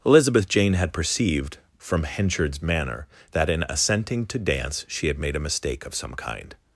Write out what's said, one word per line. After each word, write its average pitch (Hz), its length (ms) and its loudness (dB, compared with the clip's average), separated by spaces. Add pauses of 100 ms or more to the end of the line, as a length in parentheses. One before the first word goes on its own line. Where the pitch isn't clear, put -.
Elizabeth 127 420 8
Jane 101 260 4
had 90 200 0
perceived 78 640 -2 (200)
from 82 260 -2
Henchard's 78 580 -2
manner 73 460 -2 (260)
that 80 160 2
in 82 200 0
assenting 110 580 0
to 131 120 -6
dance 71 480 -4
she - 200 -4
had 71 120 -2
made 73 160 -4
a 76 40 -4
mistake 71 460 -6
of - 80 -12
some 57 200 -8
kind. - 420 -12 (200)